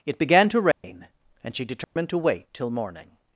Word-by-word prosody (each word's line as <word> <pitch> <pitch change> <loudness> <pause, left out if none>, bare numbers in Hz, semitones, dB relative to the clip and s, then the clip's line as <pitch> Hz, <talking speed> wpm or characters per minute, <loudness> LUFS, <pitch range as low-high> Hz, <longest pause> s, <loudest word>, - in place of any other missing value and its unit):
It 145 - -6
began 180 +6 +6
to 235 +2 +2
rain, 90 - -2 0.3
and 115 - -11
she 130 - -2
determined 160 +6 -6
to 175 - -2
wait 170 -1 -2
till 120 -4 -6
morning. 105 -9 -9
130 Hz, 195 wpm, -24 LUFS, 110-170 Hz, 0.3 s, began